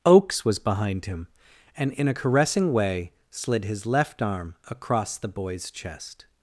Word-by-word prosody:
Oakes 190 +3 +8
was 110 -4 +2
behind 100 -2 -2
him, 90 -4 -8 0.5
and 140 -1 0
in 145 0 0
a 135 - +2
caressing 145 +7 +3
way 95 -5 0 0.2
slid 115 -4 -2
his 105 0 -6
left 140 +2 +1
arm 90 -5 -4 0.2
across - - -2
the - - -7
boy's 95 -2 -7
chest. - - -12
110 Hz, 160 wpm, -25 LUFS, 95-140 Hz, 0.5 s, Oakes